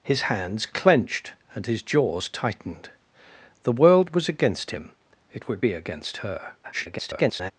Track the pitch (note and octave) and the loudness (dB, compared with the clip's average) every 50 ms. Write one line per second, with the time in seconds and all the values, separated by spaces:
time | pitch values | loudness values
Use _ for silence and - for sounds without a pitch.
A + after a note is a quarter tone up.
0 | _ - C#3 - - - A#2 G2 F2+ F2 G#2 A2 - - - - - F#3 E3+ B2+ | _ 0 0 0 2 -2 -2 -2 -2 -6 -6 -6 -8 -6 -8 2 4 6 6 6
1 | - - - - - - - _ _ _ - G#2+ F#2+ A#2+ A#2 G#2+ - - C#3 D3 | 4 0 -6 -8 -8 -12 -18 _ _ _ -12 -8 -4 -2 -4 -4 -2 0 2 2
2 | C3+ F#2+ D#2 F2+ - - - - - A#2+ - - - F#2 E2 D2+ - - - _ | 2 2 -2 -4 -6 -6 -6 -2 -2 -2 -4 -4 -10 -12 -10 -10 -16 -20 -20 _
3 | _ _ _ _ - - - - - - _ _ _ B2+ A#2+ A#2+ D3+ F3 F#3 F#3 | _ _ _ _ -20 -20 -20 -20 -20 -20 _ _ _ -2 4 6 8 8 8 8
4 | F#3 F3 - F3 D#3+ - D#3+ - D3+ A#2+ F#2 - - - - - - - _ _ | 4 2 0 -2 0 -2 0 2 2 2 2 0 -6 -8 -8 -10 -10 -14 _ _
5 | _ _ _ _ _ _ - - - - A2 G2+ - A2+ F2+ E2 D#2+ - - - | _ _ _ _ _ _ -16 -12 -8 -8 -4 0 0 -2 -2 -2 -8 -10 -10 -10
6 | - - - - - G2+ F2+ - - - - _ _ - - - - D#2+ - - | -12 -12 -12 -10 -8 -8 -8 -8 -10 -16 -18 _ _ -10 -10 -10 -10 -8 -10 -10
7 | - - - - D#3+ A#2+ - - F2+ F#2+ _ | -8 -8 -2 0 0 0 0 -4 -10 -8 _